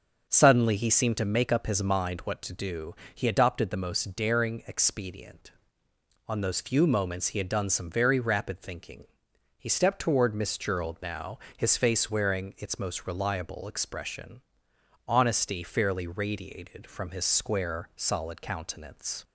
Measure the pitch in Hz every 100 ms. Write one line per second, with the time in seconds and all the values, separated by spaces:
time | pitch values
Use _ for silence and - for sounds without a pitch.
0 | _ _ _ - 147 123 117 101 117 -
1 | 120 110 101 110 123 117 - 95 98 95
2 | 90 90 - 95 - 92 98 85 78 -
3 | - - 120 104 123 - 104 95 90 87
4 | 98 92 110 117 113 117 - - - -
5 | 92 90 - - - _ _ _ _ _
6 | _ _ - 107 95 92 - 131 170 110
7 | 90 87 - 104 92 110 101 - 87 117
8 | 123 135 117 104 - 92 - 87 - 64
9 | - _ _ _ _ _ 120 - 180 -
10 | - 139 123 104 104 - - 92 82 82
11 | 87 80 82 113 - - 117 - 120 113
12 | - 107 101 95 95 - 104 - 95 -
13 | - 90 101 98 87 82 101 - - 82
14 | - - 87 107 _ _ _ _ _ _
15 | - 120 120 110 - 92 87 - 101 92
16 | 87 90 104 104 82 - 82 - - -
17 | 95 90 - - - 104 87 82 87 -
18 | - 90 78 85 - 87 82 - 73 -
19 | - - -